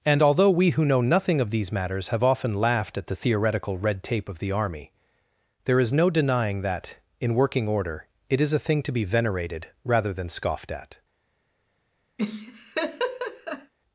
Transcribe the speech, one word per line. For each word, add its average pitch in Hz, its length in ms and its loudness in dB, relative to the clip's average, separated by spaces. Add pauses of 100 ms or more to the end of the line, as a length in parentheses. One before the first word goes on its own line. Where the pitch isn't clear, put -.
And 147 180 4
although 147 260 6
we 180 220 4
who 151 140 2
know 135 160 4
nothing 156 380 2
of 107 120 0
these 107 200 -2
matters 95 360 -2
have 113 160 0
often 127 300 2
laughed 110 440 0
at 95 100 -8
the 95 80 -4
theoretical 107 640 0
red 98 240 -2
tape - 260 -4
of 90 120 -12
the 98 120 -4
Army, 95 400 -4 (760)
there 127 140 4
is 120 120 2
no 165 180 4
denying 123 520 0
that, 92 360 -6 (220)
in 117 160 0
working 127 320 2
order, 87 400 -4 (220)
it 135 100 2
is 147 140 2
a 151 60 0
thing 151 240 0
to 143 80 -4
be 117 120 0
venerated 90 640 -2 (160)
rather 110 300 0
than 87 160 -6
scoffed - 420 -4
at. - 280 -12 (3000)